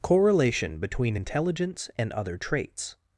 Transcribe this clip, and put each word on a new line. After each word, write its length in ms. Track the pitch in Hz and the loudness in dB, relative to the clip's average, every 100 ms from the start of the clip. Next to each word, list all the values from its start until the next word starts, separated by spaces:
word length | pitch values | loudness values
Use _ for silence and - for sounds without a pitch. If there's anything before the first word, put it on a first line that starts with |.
Correlation 760 | - 185 202 190 127 - 87 78 | 4 4 6 6 4 2 -4 -4
between 360 | 98 - 120 | -4 0 0
intelligence 760 | 104 95 143 170 165 180 - - - | 0 -2 -2 -2 -2 -4 -6 -10 -4
and 140 | 113 | -4
other 240 | - 95 90 | -2 -4 -6
traits. 580 | - 147 - - - - _ | -2 -2 -2 -10 -14 -14 _